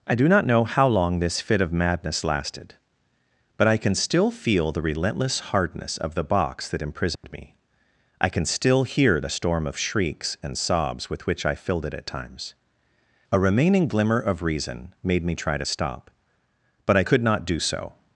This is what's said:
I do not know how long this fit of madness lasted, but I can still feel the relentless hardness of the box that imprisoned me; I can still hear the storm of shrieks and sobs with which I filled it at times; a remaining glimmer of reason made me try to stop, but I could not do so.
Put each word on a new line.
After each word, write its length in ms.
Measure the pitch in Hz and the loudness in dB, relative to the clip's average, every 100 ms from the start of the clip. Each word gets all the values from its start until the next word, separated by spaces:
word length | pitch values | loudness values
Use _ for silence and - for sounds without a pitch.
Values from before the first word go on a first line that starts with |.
| - | 0
I 80 | |
do 120 | 117 147 | 2 6
not 200 | 202 127 | 4 6
know 160 | 117 | 4
how 240 | 117 - 135 | 4 4 4
long 320 | 107 87 87 | 4 4 2
this 220 | 85 - | 0 -2
fit 200 | - 104 | 0 2
of 100 | 90 | 2
madness 520 | 85 87 87 80 - | 2 2 0 -4 -4
lasted, 500 | 82 73 73 71 82 - _ _ _ _ _ _ _ | -2 -2 -4 -12 -18 -20 _ _ _ _ _ _ _
but 120 | - 107 | 2 2
I 100 | 110 | 4
can 160 | 107 | 0
still 380 | 95 - 165 220 | 0 2 2 2
feel 400 | 233 - 95 78 | 0 0 2 2
the 100 | 78 | 0
relentless 580 | 78 76 92 120 131 - - | -2 0 -2 -2 -4 -4 -2
hardness 460 | 101 87 - - - | 0 0 -4 -10 -6
of 180 | 80 | -4
the 80 | 85 | -4
box 440 | 76 101 71 65 - | 0 0 0 -6 -8
that 120 | 76 | -6
imprisoned 500 | 76 - 92 - - | -6 -4 -4 -4 -12
me; 220 | - - _ _ _ _ _ _ _ | -16 -18 _ _ _ _ _ _ _
I 80 | 95 | -2
can 160 | 101 | 0
still 380 | 80 - 131 131 | -2 0 2 2
hear 400 | 127 - 131 78 | 0 2 2 2
the 80 | 69 | -2
storm 380 | - 87 85 76 | -4 -2 -2 -2
of 100 | - | -6
shrieks 600 | - 110 82 65 - - | -4 -2 -2 -4 -10 -10
and 160 | 71 64 | -10 -6
sobs 540 | - 90 71 62 - | -2 0 -2 -6 -8
with 160 | 78 - | -6 -4
which 180 | 85 | -2
I 80 | 78 | -2
filled 320 | 73 - 87 | -4 -2 -2
it 80 | 76 | -4
at 140 | 69 - | -8 -10
times; 480 | 67 64 65 - _ _ _ _ _ _ _ _ | -10 -12 -14 -16 _ _ _ _ _ _ _ _
a 80 | 98 | 2
remaining 480 | 95 104 170 196 147 | 4 4 4 4 2
glimmer 300 | 107 107 113 | 2 2 2
of 240 | 107 85 | 0 -2
reason 540 | 85 76 67 62 71 _ | -2 -2 -6 -10 -14 _
made 200 | 92 90 | 0 0
me 120 | 85 | 0
try 240 | 80 - 73 | -2 -2 -2
to 80 | |
stop, 440 | 71 - 76 64 _ _ _ _ _ _ _ _ | -4 -4 -4 -4 _ _ _ _ _ _ _ _
but 100 | - | 2
I 80 | 95 | 2
could 220 | 90 131 | 4 2
not 240 | 117 104 85 | 4 0 0
do 120 | 80 | -2
so. 360 | - - 50 _ _ | -2 -6 -8 _ _